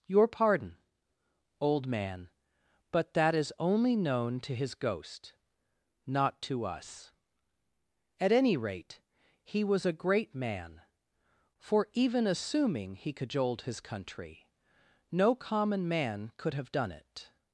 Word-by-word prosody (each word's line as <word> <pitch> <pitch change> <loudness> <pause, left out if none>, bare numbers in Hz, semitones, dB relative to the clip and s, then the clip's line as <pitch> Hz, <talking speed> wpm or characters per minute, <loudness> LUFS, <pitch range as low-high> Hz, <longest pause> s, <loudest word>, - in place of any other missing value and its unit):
"Your 205 +4 +7
pardon, 200 - +2 0.8
old 145 -1 +2
man, 95 -7 -5 0.6
but 165 -1 0
that 160 -1 +5
is 150 -3 0
only 220 +9 +4
known 125 - 0
to 135 +2 -6
his 130 0 -3
ghost, - - -6 0.7
not 135 +1 +1
to 130 -5 -3
us. - - -9 1.1
At 190 +3 +3
any 245 -4 +6
rate 100 - -7 0.4
he 210 0 -1
was 200 -2 +1
a 180 - +4
great 195 +4 +1
man; 95 -11 -6 0.8
for 210 -1 +2
even 245 -2 +2
assuming 180 - 0
he 150 +9 -6
cajoled 130 -2 -2
his 120 -4 -7
country, 85 -4 -12 0.6
no 200 +8 +5
common 210 -5 0
man 115 -10 -2
could 160 -3 -3
have 140 -4 -7
done - - -1
it." - - -16
150 Hz, 125 wpm, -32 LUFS, -, 1.1 s, Your